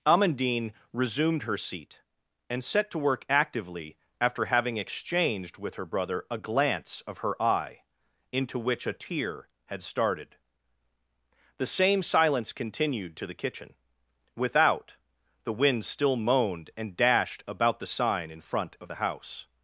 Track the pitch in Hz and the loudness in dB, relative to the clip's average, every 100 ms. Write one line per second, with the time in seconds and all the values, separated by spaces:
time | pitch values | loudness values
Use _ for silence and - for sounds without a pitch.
0 | 151 180 196 127 127 120 113 - _ 120 | 6 6 6 2 0 0 -2 -8 _ -2
1 | 123 113 160 165 113 101 - 90 71 - | 0 2 2 0 -2 -4 -4 -10 -12 -20
2 | _ _ _ _ _ 123 - 202 208 160 | _ _ _ _ _ -6 0 0 0 0
3 | 143 131 - 143 147 117 90 87 78 - | 0 0 2 2 2 -4 -6 -10 -10 -16
4 | _ _ 123 - 101 120 120 113 98 - | _ _ 0 0 2 2 2 -4 -6 -8
5 | - 175 165 101 90 - 98 - 90 98 | -2 0 0 -2 -8 -8 -8 -6 -4 -2
6 | 90 92 - 113 90 117 143 90 - - | -2 -4 -4 -8 -2 0 0 -2 -6 -12
7 | - 95 107 - 113 95 71 - _ _ | -12 -4 -4 0 2 2 -2 -14 _ _
8 | _ _ _ 127 131 127 113 120 113 101 | _ _ _ -4 -4 -2 -2 -2 -4 -6
9 | - 165 107 73 - _ _ 98 - - | -8 -4 -4 -6 -14 _ _ -10 -6 0
10 | 110 87 73 _ _ _ _ _ _ _ | 0 0 -8 _ _ _ _ _ _ _
11 | _ _ _ _ _ _ 131 - 185 196 | _ _ _ _ _ _ -2 2 4 4
12 | 175 170 160 135 110 - 113 - 156 123 | 2 4 4 2 -2 -6 -8 -2 -2 0
13 | 90 80 90 - 131 - - _ _ _ | -6 -8 -10 -6 -6 -6 -18 _ _ _
14 | _ _ _ - 127 151 156 85 - - | _ _ _ -4 2 4 4 4 -4 -20
15 | _ _ _ _ - 107 139 120 101 - | _ _ _ _ -6 2 2 2 -4 0
16 | 143 127 110 131 107 87 80 - 107 87 | 0 2 4 4 2 -2 -10 -8 -8 2
17 | 123 117 95 - - 98 117 113 95 - | 4 4 2 -6 -12 2 2 2 -6 -2
18 | 120 95 82 80 - 110 87 - 87 85 | 0 0 -4 -12 -4 -4 -4 -10 -12 -4
19 | 104 71 - - - _ | -4 -4 -12 -16 -16 _